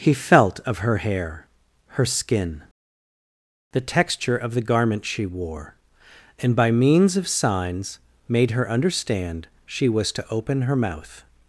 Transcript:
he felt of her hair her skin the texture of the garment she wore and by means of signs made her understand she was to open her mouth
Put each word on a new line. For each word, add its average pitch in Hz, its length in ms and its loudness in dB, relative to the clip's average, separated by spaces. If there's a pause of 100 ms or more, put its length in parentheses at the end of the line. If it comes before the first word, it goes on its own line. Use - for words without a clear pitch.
he 147 140 4
felt 123 460 4
of 120 180 -4
her 110 180 0
hair 92 480 -4 (440)
her 127 180 0
skin 87 560 -2 (1080)
the 131 100 -2
texture - 540 -2
of 117 200 -6
the 123 60 0
garment 113 440 0
she - 220 -6
wore 82 500 -8 (640)
and 123 180 2
by 117 160 4
means 160 460 4
of 175 100 -4
signs 92 720 -4 (260)
made 120 260 2
her 120 180 -2
understand 104 800 -2 (180)
she - 240 0
was 107 220 0
to - 180 -8
open 120 320 -2
her 127 120 0
mouth 95 520 -4 (220)